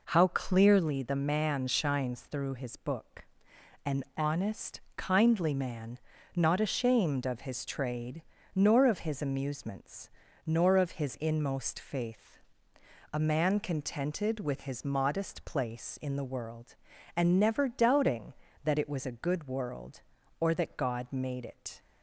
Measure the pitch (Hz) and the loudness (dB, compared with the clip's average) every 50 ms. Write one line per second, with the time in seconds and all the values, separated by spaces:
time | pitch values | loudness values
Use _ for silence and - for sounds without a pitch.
0 | _ - - 165 185 180 - - - - 185 185 196 202 202 196 170 156 143 135 | _ 2 4 6 6 6 2 -4 -2 2 4 6 8 8 8 6 4 2 0 -2
1 | 127 - 139 139 139 147 147 151 156 156 147 135 131 127 - - - 147 143 143 | -2 -2 -2 0 0 0 0 0 0 0 0 -2 -2 -2 -2 -2 0 0 0 0
2 | 135 123 123 - - _ - 143 139 135 135 117 131 117 - - _ 151 135 110 | 0 -2 -4 -6 -8 _ -4 -4 -2 -4 -4 -6 -8 -10 -10 -8 _ -4 -4 -4
3 | - _ _ - - _ _ _ _ - - - - - - - _ 143 139 135 | -6 _ _ -20 -20 _ _ _ _ -20 -20 -20 -20 -20 -20 -8 _ -2 -2 -2
4 | - _ _ - 156 151 156 170 190 214 214 - - - - - - - _ - | -4 _ _ -2 -2 0 0 0 -2 -2 -4 -6 -10 -14 -14 -16 -20 -14 _ -12
5 | - - 185 196 226 240 233 196 175 156 143 135 135 127 117 113 113 113 120 - | -2 2 4 4 6 6 4 4 2 0 0 0 -2 -4 -6 -8 -8 -10 -10 -12
6 | - - - - - _ - 175 170 160 175 190 214 - - - - 247 254 240 | -16 -20 -20 -20 -20 _ 0 2 2 2 4 2 0 -2 -2 0 2 4 4 4
7 | 190 156 139 131 123 131 123 - - 139 123 - - - - - 139 123 123 120 | 2 2 0 0 -2 -2 -4 -4 -6 -8 -8 -8 -8 -8 -4 -4 -4 -2 -4 -6
8 | 120 123 135 160 - - _ _ _ _ - 185 196 208 220 247 277 254 202 - | -8 -8 -10 -12 -16 -18 _ _ _ _ 0 2 4 6 6 6 6 4 2 2
9 | - 165 143 - 147 139 135 135 135 143 143 - - 113 98 - - - - - | -2 -4 -2 -2 -2 -2 -2 -2 -2 -4 -4 -6 -8 -10 -10 -10 -14 -18 -20 -20
10 | - - - - _ _ _ _ _ 156 160 165 175 185 190 190 185 170 - - | -20 -20 -20 -20 _ _ _ _ _ -2 2 2 4 4 6 4 2 2 0 -4
11 | 151 131 - - 151 160 156 156 151 139 135 135 - - - - - - - 135 | -4 -4 -4 -4 -2 0 0 0 0 0 -2 -4 -4 -8 -10 -10 -12 -6 -4 -4
12 | 120 113 110 _ _ - - - - _ _ _ _ _ _ - - - - - | -4 -4 -8 _ _ -20 -20 -20 -20 _ _ _ _ _ _ -20 -20 -20 -20 -20
13 | - - - 156 156 156 151 156 170 185 202 208 - - 170 156 147 - - 151 | -14 -6 -2 0 2 2 2 2 2 2 2 0 0 -2 -4 -2 -2 -6 -6 -4
14 | 139 147 147 - 208 214 226 220 180 151 135 - - 143 127 - - 139 139 135 | -4 -4 -2 -2 -2 -2 -2 -2 -2 -2 -4 -2 -4 -8 -8 -4 -4 -2 0 2
15 | 135 139 147 190 196 - - - - - - 151 123 113 113 117 - - - - | 0 0 0 -2 -6 -8 -12 -14 -14 -4 -2 -2 -2 -2 -6 -10 -12 -14 -14 -10
16 | - 143 139 139 139 127 131 127 117 113 117 117 120 - - _ _ - - - | -6 -6 -4 -4 -4 -4 -6 -6 -6 -8 -10 -12 -16 -20 -20 _ _ -20 -20 -20
17 | - - - 175 175 175 175 190 202 220 220 - 285 254 - - 233 233 277 294 | -20 -8 -2 2 4 4 6 6 4 4 2 0 -2 -2 2 2 4 4 4 4
18 | 269 165 123 113 107 117 - - - _ _ _ - 151 147 151 139 - 147 131 | 2 2 0 -2 -8 -14 -18 -20 -20 _ _ _ -2 0 0 0 0 -2 -4 -4
19 | - 131 120 - - 175 180 175 151 131 131 135 127 123 123 123 120 127 - - | -4 -6 -8 -4 -2 -2 -2 -2 -4 -6 -4 -4 -4 -4 -6 -10 -12 -14 -16 -18
20 | _ _ _ _ _ _ _ _ 170 160 165 160 165 - - - 143 127 123 123 | _ _ _ _ _ _ _ _ 0 0 2 0 -2 -4 -2 -2 -2 -2 -2 -2
21 | 127 - 139 131 131 131 127 127 123 - - _ _ - - - _ _ _ _ | -6 -4 -4 -4 -2 -2 -4 -6 -8 -10 -14 _ _ -16 -16 -16 _ _ _ _